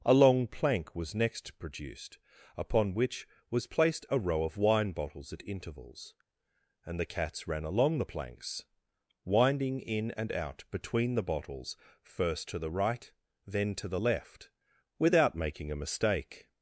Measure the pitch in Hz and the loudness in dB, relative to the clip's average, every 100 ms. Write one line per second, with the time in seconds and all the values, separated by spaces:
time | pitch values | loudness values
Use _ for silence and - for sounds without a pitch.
0 | - 131 135 127 120 - 147 104 78 85 | 8 10 10 8 0 0 0 0 -2 -6
1 | 82 107 113 - - - 80 71 71 - | -4 0 0 -2 -14 -12 -12 -10 -12 -12
2 | - - _ - - - - 113 104 95 | -16 -20 _ -20 -16 -10 0 2 2 0
3 | 131 - - _ _ 120 - - 160 156 | -2 -4 -14 _ _ -4 -2 2 2 0
4 | - 135 90 80 80 101 104 110 104 82 | -2 0 2 0 0 2 4 4 2 -2
5 | 73 73 71 80 - 98 85 71 62 - | -6 -8 -12 -10 -8 -8 -8 -12 -16 -16
6 | - _ _ _ _ _ _ _ - 87 | -18 _ _ _ _ _ _ _ -8 -4
7 | 85 - 80 - - 78 78 98 143 156 | -4 -2 -4 -4 -6 -4 -2 2 2 2
8 | - 80 64 60 - - - _ _ _ | -4 -6 -10 -12 -12 -12 -14 _ _ _
9 | _ _ 92 101 131 139 135 131 - 107 | _ _ 0 4 4 2 -2 -4 -2 -2
10 | 110 - - - 76 - - 95 - 117 | -2 -4 -4 -4 -4 -8 -8 -8 -2 0
11 | 120 120 85 76 - 67 64 - - _ | 2 0 0 -4 -4 -10 -10 -14 -20 _
12 | - - 85 80 - 85 80 87 101 120 | -18 -2 0 0 -6 -6 -4 0 0 -2
13 | - _ _ _ - 101 104 98 92 90 | -10 _ _ _ -6 -2 -2 -2 -4 0
14 | 117 95 - - - _ _ _ _ _ | 0 0 -4 -20 -20 _ _ _ _ _
15 | 160 165 147 80 78 - 76 73 73 - | 4 6 4 2 -4 -4 -6 -6 -6 0
16 | 110 90 - - _ _ | 0 0 -4 -20 _ _